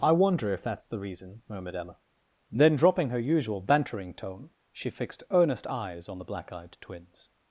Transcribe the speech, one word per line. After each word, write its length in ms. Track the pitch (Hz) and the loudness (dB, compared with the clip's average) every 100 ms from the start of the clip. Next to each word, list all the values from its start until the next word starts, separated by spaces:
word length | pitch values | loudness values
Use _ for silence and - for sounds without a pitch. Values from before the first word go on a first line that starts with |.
"I 100 | 151 | 6
wonder 380 | 165 196 175 107 | 6 6 4 0
if 120 | 95 | 0
that's 240 | 120 101 - | -2 -4 -6
the 100 | 110 | -6
reason," 460 | 101 90 92 110 - | -6 -8 -12 -16 -10
murmured 280 | 101 92 | -8 -6
Emma. 240 | 90 87 - _ _ _ _ _ | -6 -8 -14 _ _ _ _ _
Then 260 | 117 151 | 4 6
dropping 360 | 147 170 180 139 | 8 4 4 -2
her 80 | 123 | -2
usual 420 | 120 160 110 101 | 0 0 0 -4
bantering 540 | 95 147 - 104 92 | 2 2 2 -6 -8
tone, 340 | - 98 95 147 _ _ | -10 -10 -10 -14 _ _
she 180 | - 123 | -8 -8
fixed 340 | - 123 - - | -6 -8 -8 0
earnest 380 | 185 165 123 - | 4 4 2 -4
eyes 420 | 127 101 87 87 | -6 -6 -8 -10
on 80 | 92 | -10
the 80 | |
black 260 | 90 98 - | -6 -6 -6
eyed 240 | 87 87 - | -12 -12 -18
twins. 480 | - 90 87 - - _ _ | -14 -14 -14 -20 -20 _ _